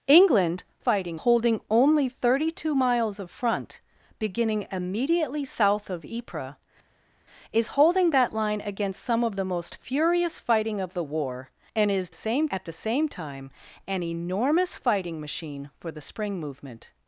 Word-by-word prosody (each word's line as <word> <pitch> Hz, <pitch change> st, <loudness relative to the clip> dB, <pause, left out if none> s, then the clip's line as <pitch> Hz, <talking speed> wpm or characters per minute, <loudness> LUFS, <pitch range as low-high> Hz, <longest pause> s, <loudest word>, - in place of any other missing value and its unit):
England, 230 Hz, -, +7 dB
fighting 175 Hz, -5 st, -1 dB
holding 235 Hz, +5 st, +3 dB
only 270 Hz, +4 st, +5 dB
thirty 260 Hz, +5 st, +2 dB
two 320 Hz, -3 st, -2 dB
miles 240 Hz, -5 st, +2 dB
of 190 Hz, -3 st, -8 dB
front, 235 Hz, +2 st, -3 dB, 0.4 s
beginning 215 Hz, -1 st, -1 dB
immediately 270 Hz, -, -1 dB
south 210 Hz, -4 st, +1 dB
of 180 Hz, -3 st, -6 dB
Ypres, 235 Hz, +1 st, -7 dB, 1.0 s
is 230 Hz, +4 st, 0 dB
holding 345 Hz, +4 st, +6 dB
that 260 Hz, -5 st, +4 dB
line 215 Hz, -1 st, -1 dB
against 200 Hz, -2 st, -4 dB
some 235 Hz, -1 st, +1 dB
of 230 Hz, -4 st, -1 dB
the 195 Hz, -, -1 dB
most 175 Hz, -2 st, -4 dB
furious 335 Hz, +5 st, +1 dB
fighting 220 Hz, -3 st, +1 dB
of 185 Hz, -2 st, -4 dB
the 175 Hz, -3 st, -2 dB
war, 135 Hz, -4 st, -4 dB, 0.3 s
and 210 Hz, -1 st, +4 dB
is 190 Hz, -3 st, -1 dB
same, 230 Hz, -, 0 dB
at 190 Hz, -4 st, -4 dB
the 165 Hz, -, -7 dB
same 230 Hz, -, 0 dB
time, 140 Hz, -, -9 dB, 0.3 s
an 190 Hz, -2 st, -2 dB
enormous 190 Hz, -, 0 dB
fighting 185 Hz, -, -1 dB
machine 145 Hz, -2 st, -6 dB
for 165 Hz, -, -7 dB
the 150 Hz, -, -11 dB
spring 205 Hz, +3 st, -4 dB
movement. 140 Hz, -5 st, -10 dB
210 Hz, 150 wpm, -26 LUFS, 175-255 Hz, 1.0 s, England